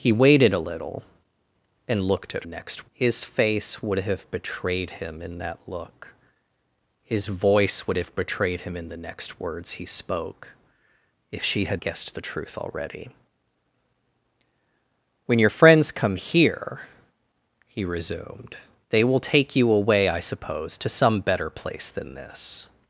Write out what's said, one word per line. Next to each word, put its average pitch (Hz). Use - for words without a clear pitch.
He 123
waited 131
a 92
little, 80
and 107
looked 95
at -
next. -
His 120
face -
would 101
have 95
betrayed 90
him 82
in 85
that 87
look, -
his 107
voice 101
would 92
have 90
betrayed 90
him 87
in 82
the 82
next -
words 82
he 87
spoke, -
if -
she 104
had 90
guessed -
the -
truth -
already. -
"When 120
your 107
friends 160
come 101
here," -
he 104
resumed, 85
"they 110
will 127
take -
you 123
away, 104
I 82
suppose, 78
to -
some 110
better 90
place -
than 67
this." -